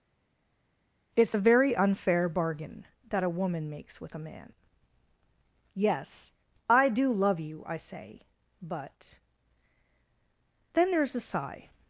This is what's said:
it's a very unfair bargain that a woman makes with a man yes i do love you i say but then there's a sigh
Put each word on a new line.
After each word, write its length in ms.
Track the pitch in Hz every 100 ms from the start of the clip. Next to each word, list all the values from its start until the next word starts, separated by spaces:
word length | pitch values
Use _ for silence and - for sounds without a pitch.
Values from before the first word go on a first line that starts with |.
| _ _ _ _ _ _ _ _ _ _ _
it's 200 | - 226
a 60 | 208
very 360 | 202 240 277
unfair 540 | - 196 196 - 175 175
bargain 580 | 165 165 151 156 - - _ -
that 140 | 202
a 60 | 180
woman 380 | 170 185 170 151
makes 320 | 147 - -
with 140 | 156
a 100 | 156
man 280 | 156 - - _ _ _ _ _ _ _ _ _ _ _ _
yes 600 | 190 208 147 147 - - _ _ _ -
i 200 | 240 277
do 240 | 220 269
love 280 | 208 196 170
you 240 | 156 156
i 140 | - 165
say 420 | - - 101 - _ _ _ _
but 560 | 160 160 135 _ - - _ _ _ _ _ _ _ _ _ _ _ _ _ _ _
then 180 | - 370
there's 240 | 349 269
a 60 | 247
sigh 500 | - 170 139 - - _